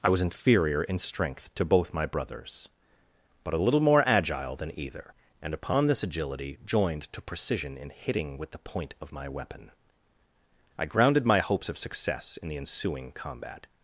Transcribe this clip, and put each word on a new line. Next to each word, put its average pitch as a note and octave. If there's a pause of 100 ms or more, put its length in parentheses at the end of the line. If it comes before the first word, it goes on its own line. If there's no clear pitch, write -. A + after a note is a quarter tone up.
I G2
was F#2
inferior E2+
in F#2
strength -
to F2+
both F2
my D#2
brothers, - (720)
but D#2+
a E2
little C3
more D3
agile C#2+
than D#2
either; - (280)
and D#2
upon C#3+
this C#3+
agility, C#2
joined F2 (100)
to -
precision -
in C#2
hitting D2
with D2+
the -
point -
of F2
my C#3
weapon, C3+ (1040)
I A2
grounded B2+
my G#2
hopes -
of D#2+
success -
in E2+
the D2+
ensuing C#2
combat. A#2+ (180)